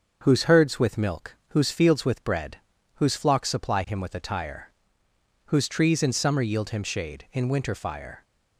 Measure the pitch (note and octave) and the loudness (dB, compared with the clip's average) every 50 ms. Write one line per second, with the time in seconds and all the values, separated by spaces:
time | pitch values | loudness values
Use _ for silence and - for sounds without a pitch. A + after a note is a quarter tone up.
0 | _ _ _ _ - C#3+ C3 - - - E3 E3 D#3 C3+ - - B2+ G#2 - A2 | _ _ _ _ 4 4 4 4 6 6 6 6 6 4 2 -2 -2 0 0 -2
1 | G#2+ G2+ E2 - _ - - _ _ _ - D3+ C#3 - - - E3+ E3 D#3 - | -2 -2 -4 -6 _ -20 -20 _ _ _ 0 0 0 0 2 4 4 4 4 4
2 | - C3+ A2+ - _ A#2 F#2+ E2 D2+ C2+ - - _ _ _ _ _ _ _ - | 2 -2 -2 -2 _ -4 -4 -4 -4 -10 -14 -18 _ _ _ _ _ _ _ 0
3 | D3+ C3+ - - - D3+ C#3 B2+ - - - A#2 - - G#2+ G2 F#2 - G#2+ G2 | 0 0 0 0 2 2 2 2 0 -4 -6 -4 -2 -2 -2 -2 -2 -2 -6 -6
4 | F#2 F2 - F2+ - - G#2 F#2 E2 D2 C#2 - - _ _ _ _ _ _ _ | -6 -6 -8 -10 -8 -6 -6 -6 -6 -8 -12 -14 -18 _ _ _ _ _ _ _
5 | _ _ _ _ _ _ _ _ _ - - D3 - - - - D#3+ E3 D#3+ - | _ _ _ _ _ _ _ _ _ -2 0 0 0 -2 0 0 2 2 2 2
6 | D#3+ C3 A#2+ - - C#3+ C#3+ C#3 B2 G#2+ G#2+ A2 G#2+ - - G#2+ G2 - - G#2 | 0 -2 -2 0 0 0 0 0 -2 -2 -2 -4 -4 -4 -4 -6 -6 -4 -6 -6
7 | E2+ D2+ D2 - - _ - C3 B2 B2+ C3+ C#3+ C3 - G2 - - F#2 D2+ C#2+ | -6 -8 -10 -14 -18 _ -6 -4 -2 -2 -2 -2 -2 -4 -6 -6 -6 -8 -8 -8
8 | - - - - _ _ _ _ _ _ _ | -14 -16 -16 -18 _ _ _ _ _ _ _